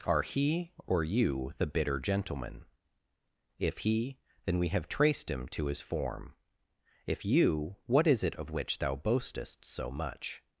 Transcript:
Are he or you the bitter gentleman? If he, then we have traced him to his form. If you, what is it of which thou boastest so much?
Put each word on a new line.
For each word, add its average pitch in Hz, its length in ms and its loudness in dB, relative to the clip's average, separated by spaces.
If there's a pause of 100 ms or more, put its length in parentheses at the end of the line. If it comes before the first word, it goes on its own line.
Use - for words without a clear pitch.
Are 78 180 4
he 156 480 0 (160)
or 87 160 4
you 78 540 2
the - 100 0
bitter 73 320 0
gentleman? 65 640 -2 (920)
If 87 200 0
he, 113 380 0 (280)
then 90 120 2
we 87 120 2
have 82 200 -2
traced - 400 2
him 65 200 -4
to 76 180 -2
his 71 140 0
form. 58 520 -4 (720)
If - 180 -4
you, 98 520 2 (100)
what 143 220 2
is 131 160 4
it 85 120 0
of 73 140 -8
which 76 300 -2
thou 69 160 0
boastest 104 680 -2
so 62 280 -4
much? - 520 -6 (160)